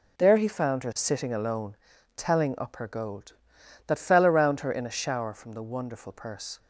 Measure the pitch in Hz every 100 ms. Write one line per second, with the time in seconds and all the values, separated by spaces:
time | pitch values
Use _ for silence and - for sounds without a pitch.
0 | _ - 185 214 214 - 147 131 127 -
1 | - 143 131 110 110 113 104 104 _ _
2 | _ - - 165 147 - - - 110 113
3 | 110 101 - _ _ _ - - - 156
4 | - 180 180 160 147 143 135 127 120 -
5 | - 123 113 104 117 110 110 127 123 117
6 | - - 113 101 - -